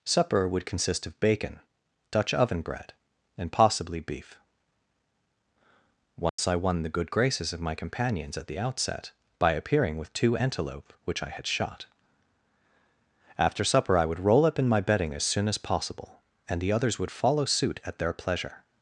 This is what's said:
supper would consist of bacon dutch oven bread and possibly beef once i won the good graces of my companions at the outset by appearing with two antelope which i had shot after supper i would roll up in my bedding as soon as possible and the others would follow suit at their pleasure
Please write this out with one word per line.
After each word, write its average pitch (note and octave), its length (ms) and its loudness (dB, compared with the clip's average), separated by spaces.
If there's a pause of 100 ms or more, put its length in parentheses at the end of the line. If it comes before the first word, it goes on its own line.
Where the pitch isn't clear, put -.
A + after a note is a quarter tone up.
supper A2 440 2
would F2+ 180 0
consist - 400 -2
of - 140 -12
bacon - 400 2 (500)
dutch - 240 0
oven F#2+ 280 2
bread - 320 -10 (440)
and E2+ 140 -6
possibly F2 480 2
beef D2 360 -10 (1800)
once - 300 -2
i F2+ 80 2
won F2 260 0
the D#2+ 80 -4
good E2 220 -4
graces A2+ 420 0
of E2 80 -8
my D#2+ 140 -4
companions F2 640 -6
at - 100 -12
the C#2+ 100 -6
outset - 540 -6 (260)
by E2+ 140 4
appearing D#2+ 460 0
with D#2 160 -10
two A#2+ 240 2
antelope D2+ 580 -4 (120)
which - 180 -4
i - 60 -8
had - 180 -10
shot - 380 -4 (1500)
after E2+ 260 2
supper F#2 340 4
i E2 80 6
would E2 140 -4
roll A2 260 6
up D3+ 140 0
in B2+ 80 2
my G#2+ 140 4
bedding F#2 320 2
as D2 100 -6
soon G#2 240 0
as G#2 100 -2
possible - 640 -4 (260)
and F2+ 140 -2
the F#2 100 0
others A2+ 260 0
would F#2 140 -4
follow C#3+ 340 2
suit - 380 -2
at - 140 -10
their E2+ 160 -2
pleasure - 500 -6 (180)